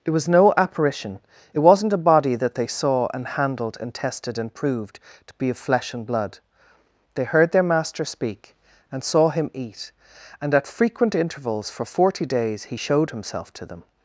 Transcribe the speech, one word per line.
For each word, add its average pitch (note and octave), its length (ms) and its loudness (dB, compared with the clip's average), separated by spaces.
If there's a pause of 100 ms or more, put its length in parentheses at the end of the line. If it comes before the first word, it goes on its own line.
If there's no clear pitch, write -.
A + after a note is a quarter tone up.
It E3 80 -2
was D#3 160 0
no F3+ 300 6
apparition, C#3+ 600 -2 (340)
it D3+ 60 0
wasn't G3 340 6
a G3 60 0
body D3+ 380 4
that A#2+ 180 -2
they A#2 140 -2
saw C3 440 -2
and B2+ 140 -8
handled B2+ 540 -4
and A#2 120 -8
tested A#2+ 460 -6
and A2+ 160 -8
proved A#2+ 460 -6 (260)
to - 80 -20
be B2+ 160 -4
of A#2+ 80 -6
flesh - 340 -2
and A#2 140 -10
blood. A2 320 -4 (760)
They C3 80 -2
heard E3 260 2
their F#3 140 2
Master D#3+ 400 -2
speak, - 520 -10 (360)
and C3+ 100 -8
saw D#3+ 280 2
Him D3 220 -4
eat; A#2+ 380 -12 (500)
and D3 140 0
at C#3 140 2
frequent A3+ 480 0
intervals C3 520 -4
for - 160 -8
forty F#3 400 0
days A2+ 400 -2
He A#2+ 120 -10
showed D3 360 0
Himself G2+ 440 -10
to - 100 -14
them. F2 200 -16 (200)